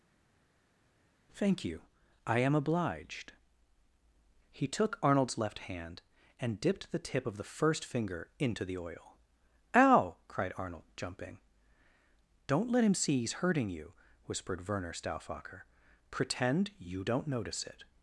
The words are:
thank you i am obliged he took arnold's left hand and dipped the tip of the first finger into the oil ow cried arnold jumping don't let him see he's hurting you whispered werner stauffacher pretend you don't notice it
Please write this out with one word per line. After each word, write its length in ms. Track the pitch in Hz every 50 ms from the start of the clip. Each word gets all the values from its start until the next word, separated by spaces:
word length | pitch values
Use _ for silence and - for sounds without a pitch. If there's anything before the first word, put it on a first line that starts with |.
| _ _ _ _ _ _ _ _ _ _ _ _ _ _ _ _ _ _ _ _ _ _ _ _ _ _
thank 320 | - - 208 202 185 - -
you 180 | 90 80 82 - _ _ _ _ _ _ _ _
i 140 | 117 117 120
am 160 | 127 135 147
obliged 800 | 151 139 151 160 175 170 135 85 76 78 - - - - - - _ _ _ _ _ _ _ _ _ _ _ _ _ _ _ _ _ _ _ _ _ _ _
he 160 | - - 147
took 320 | 131 - - 214 214 - -
arnold's 380 | - 143 139 139 131 120 - -
left 220 | 110 104 - -
hand 420 | - - 95 87 85 82 87 - _ _ _ _ _ _ _ -
and 180 | - 117 107 95
dipped 320 | - 165 196 - - -
the 80 | - 165
tip 300 | - - - 131 -
of 100 | 120 101
the 80 | 104 98
first 400 | - - - 151 156 156 156 -
finger 460 | - - 123 110 92 87 82 85 _ _ _
into 260 | 135 123 101 - 101
the 140 | 92 92 90
oil 400 | 85 85 80 - - - - _ _ _ _ _ _ _ _ _ _ _ -
ow 400 | 233 262 269 254 185 101 87 - _ _
cried 280 | - - - 98 92 -
arnold 280 | - 95 90 85 82 - _ _
jumping 440 | - 101 90 90 - 90 92 98 - _ _ _ _ _ _ _ _ _ _ _ _ _ _ _ _ _ _ _ _ _
don't 240 | - 139 160 226 254
let 140 | 233 254 226
him 100 | 214
see 280 | 180 - - - 143 127
he's 220 | 117 110 - - 175
hurting 260 | 180 175 156 117 98
you 240 | 90 78 73 78 - - - - - _ _
whispered 400 | - 104 - - - 95 85 87
werner 260 | 98 104 98 90 85
stauffacher 720 | 78 - - 92 80 78 - - 80 73 - - - 92 - _ _ _ _ - - _ _ _
pretend 640 | - - 135 - - - 127 123 135 180 202 - -
you 260 | - - 90 90 95 98
don't 240 | 107 113 139 -
notice 360 | 151 135 120 101 87 - - -
it 200 | - - - - _ _ _